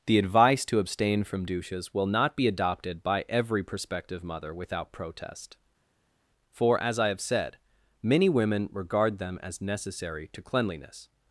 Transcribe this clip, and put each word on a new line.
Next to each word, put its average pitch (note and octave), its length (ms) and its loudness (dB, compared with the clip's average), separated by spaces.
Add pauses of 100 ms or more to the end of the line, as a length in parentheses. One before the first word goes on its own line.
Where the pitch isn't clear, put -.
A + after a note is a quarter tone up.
The A2 100 6
advice A2+ 480 4
to A2+ 140 2
abstain G#2 440 0
from F#2+ 220 -6
douches F2+ 500 -6
will G2 120 2
not A2+ 300 0
be B2+ 120 2
adopted F2+ 560 -2
by F#2+ 240 0
every A2+ 360 0
prospective F2+ 600 -8
mother D#2+ 300 -8
without F2 400 -8
protest, - 640 -12 (920)
for, A#2 320 2
as A#2 160 -2
I G#2+ 100 2
have G2 120 -2
said, - 380 -2 (440)
many D#3+ 280 6
women G#2+ 420 2
regard G#2 460 0
them F#2 240 -6
as F2+ 180 -10
necessary F#2 720 -6
to - 80 -14
cleanliness. F#2 680 -4 (220)